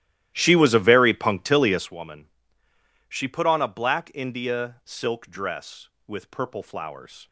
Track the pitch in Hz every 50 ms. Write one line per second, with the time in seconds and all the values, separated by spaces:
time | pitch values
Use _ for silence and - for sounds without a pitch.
0 | _ _ _ _ _ _ _ - - 165 175 170 156 127 113 113 92 113 120 127
1 | 123 117 104 - - 113 101 90 _ - 143 147 139 107 92 85 - - 92 82
2 | 82 80 78 73 73 _ _ _ _ _ _ _ _ _ _ _ _ _ _ _
3 | _ _ - - 135 131 - 165 170 165 160 156 139 117 95 117 117 123 143 165
4 | 165 - - 147 131 127 117 123 123 123 120 120 120 120 120 117 _ - - -
5 | - 117 117 117 - - 85 92 98 92 82 71 - - - - - _ _ _
6 | _ - 104 95 - _ - - 127 123 - 104 - _ - 92 80 78 71 67
7 | 64 - - - - _